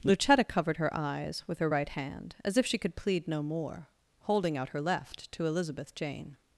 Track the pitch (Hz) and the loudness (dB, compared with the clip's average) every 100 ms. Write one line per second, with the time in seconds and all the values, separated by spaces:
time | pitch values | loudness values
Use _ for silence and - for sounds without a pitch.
0 | - 196 - 277 - - 160 156 156 - | 6 4 8 6 6 0 0 0 0 0
1 | 147 143 147 151 - 170 160 147 147 - | -2 -4 -6 -8 -8 -2 2 2 0 -4
2 | 139 - 175 - 202 208 247 226 180 - | -6 -8 -12 -6 2 2 2 0 -2 -2
3 | - 180 160 156 147 160 143 - 151 _ | -2 0 0 -2 -2 -2 -4 -8 -16 _
4 | _ _ - 208 180 143 131 147 156 180 | _ _ 0 2 2 -2 -2 -2 0 -2
5 | 131 - - - 160 165 165 143 147 - | -4 -16 -14 -4 0 0 -2 -6 -10 -6
6 | 151 131 131 139 _ | -6 -6 -12 -16 _